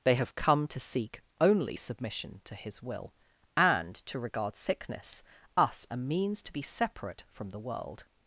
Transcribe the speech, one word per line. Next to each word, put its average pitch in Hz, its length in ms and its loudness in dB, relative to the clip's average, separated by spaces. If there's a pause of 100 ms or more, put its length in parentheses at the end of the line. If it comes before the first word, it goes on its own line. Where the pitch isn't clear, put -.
They 127 120 6
have 117 200 -2
come 151 340 4
to - 100 -6
seek - 420 0 (180)
only 180 380 4
submission - 680 -6
to 110 100 -12
His - 260 -10
will 107 320 -8 (440)
and 107 400 4 (100)
to - 120 -6
regard 110 360 -4
sickness - 680 0 (340)
us - 340 2
a 120 60 -4
means 180 460 0
to - 100 -10
be 143 100 -6
separate - 680 -4
from 101 180 -10
the 98 100 -10
world. 110 460 -8 (200)